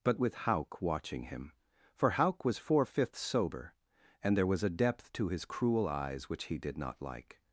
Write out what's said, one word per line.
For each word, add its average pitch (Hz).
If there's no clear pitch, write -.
But 120
with 123
Hauck -
watching 76
him, 65
for 127
Hauck 165
was 120
four 147
fifths -
sober, 80
and 101
there 95
was 95
a 101
depth 120
to 101
his 85
cruel 117
eyes 69
which -
he 82
did 71
not 67
like. 64